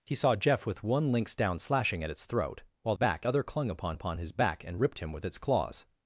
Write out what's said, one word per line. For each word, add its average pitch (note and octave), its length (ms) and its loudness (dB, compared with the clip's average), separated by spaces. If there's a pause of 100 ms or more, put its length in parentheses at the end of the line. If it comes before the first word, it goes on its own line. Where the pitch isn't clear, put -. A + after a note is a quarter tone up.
He - 120 -2
saw B2+ 200 4
Jeff C3+ 300 2
with G2 180 -4
one C3+ 280 2
lynx A#2 240 0
down, F#2 240 2
slashing A#2+ 440 0
at D#2 60 -4
its - 160 -6
throat, F#2+ 380 -2 (180)
while G#2+ 140 2
back F#2+ 320 0
other B2+ 200 2
clung C#3 260 -2
upon E2 280 -4
upon E2+ 280 -4
his E2+ 120 -4
back F#2+ 320 0
and F2 180 -6
ripped C#3 200 0
him D#2+ 120 -6
with D#2 140 -8
its F2+ 140 -6
claws. - 480 0 (200)